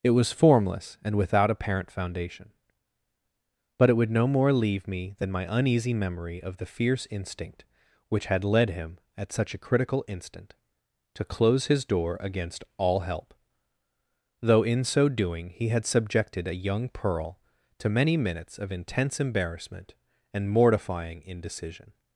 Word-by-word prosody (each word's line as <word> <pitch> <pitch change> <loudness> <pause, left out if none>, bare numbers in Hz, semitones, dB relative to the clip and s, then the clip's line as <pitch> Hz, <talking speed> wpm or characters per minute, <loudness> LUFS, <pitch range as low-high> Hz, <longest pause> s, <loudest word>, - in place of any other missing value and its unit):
It 125 - +5
was 120 -1 +4
formless 125 - +5
and 105 0 -3
without 100 +2 +4
apparent 95 -5 -4
foundation; 90 -2 -7 1.3
but 125 -1 +8
it - - +4
would 115 -1 +2
no 115 +1 +3
more 135 +1 +4
leave 105 -7 +1
me 95 0 -7
than 100 -1 -4
my 95 0 -3
uneasy 120 +2 +1
memory 90 -4 -5
of 95 0 -10
the - - -8
fierce 120 +6 -1
instinct 100 -3 -10 0.4
which 105 -1 -1
had 95 -1 0
led 110 +1 +4
him 85 0 -10 0.2
at - - -9
such - - -3
a - - -10
critical 130 +2 0
instant 95 -5 -13 0.6
to - - -6
close 115 +4 +2
his 145 -3 +2
door 85 0 -1
against 95 -3 -7
all 95 0 +1
help, 90 0 -8 1.1
though 115 -1 +6
in 120 +3 +1
so 140 +3 +4
doing 90 -9 -3
he 115 +6 -4
had 115 -1 0
subjected 110 -5 0
a - - -4
young 100 +6 -3
pearl 85 -5 -4 0.4
to - - -2
many 135 +10 +3
minutes 90 - -4
of 100 -1 -8
intense 130 - -3
embarrassment 95 - -4 0.4
and 100 0 -3
mortifying 100 -7 +2
indecision. 85 -2 -12
100 Hz, 155 wpm, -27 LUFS, 90-120 Hz, 1.3 s, but